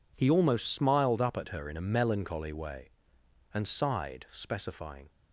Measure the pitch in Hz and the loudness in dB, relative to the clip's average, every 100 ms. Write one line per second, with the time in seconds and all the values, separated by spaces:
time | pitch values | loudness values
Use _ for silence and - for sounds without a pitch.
0 | _ - 135 170 170 120 - - 135 143 | _ 0 4 6 6 2 0 0 4 4
1 | 135 110 123 101 - 80 73 78 92 117 | 4 2 0 -2 -6 -8 -6 -6 0 2
2 | 117 101 90 82 78 76 78 67 65 _ | 2 0 -2 -4 -4 -6 -8 -10 -14 _
3 | _ _ _ _ _ 104 107 - 143 110 | _ _ _ _ _ -4 -2 0 0 0
4 | 71 65 - - - 107 - - 80 69 | -4 -8 -14 -14 -8 -6 -6 -8 -10 -12
5 | 67 _ _ | -18 _ _